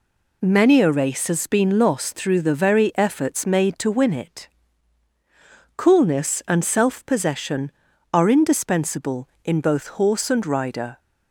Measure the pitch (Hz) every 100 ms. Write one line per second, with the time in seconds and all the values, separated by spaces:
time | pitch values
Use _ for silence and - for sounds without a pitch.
0 | _ _ _ _ 190 202 233 285 175 143
1 | 135 131 - 170 - 208 190 202 226 143
2 | - - 190 185 160 147 190 214 220 -
3 | 202 - 135 - 196 190 190 190 220 214
4 | 269 139 - - - _ _ _ _ _
5 | _ _ _ _ _ - _ - - 370
6 | 208 139 151 - - 175 170 220 247 -
7 | - 247 170 139 - 139 139 _ _ _
8 | _ 170 175 277 320 294 - 180 151 147
9 | 139 127 127 _ - 165 156 147 - -
10 | 202 214 - 247 180 135 131 120 120 120
11 | _ _ _